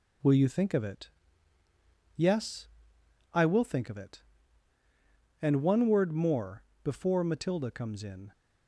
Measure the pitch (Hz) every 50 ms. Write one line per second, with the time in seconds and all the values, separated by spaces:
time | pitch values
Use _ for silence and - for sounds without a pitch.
0 | _ _ _ _ - 139 139 135 139 131 - - 190 190 - 139 107 101 98 _
1 | - - _ _ _ _ _ _ _ _ _ _ _ _ _ _ _ _ _ _
2 | _ _ _ - 160 180 208 220 - - - - - - - - - _ _ _
3 | _ _ _ _ _ _ - 170 165 160 180 226 240 - - 131 117 - 104 101
4 | 95 - - - _ _ _ _ _ _ _ _ _ _ _ _ _ _ _ _
5 | _ _ _ _ _ _ _ _ - 151 143 139 143 175 202 226 240 220 214 202
6 | 190 170 151 156 170 170 156 123 101 92 95 - - _ _ _ _ 147 135 -
7 | - 185 185 185 175 170 160 - - 190 180 170 135 117 - - 120 110 107 98
8 | 107 101 95 92 98 110 _ _ _ _ _ _ _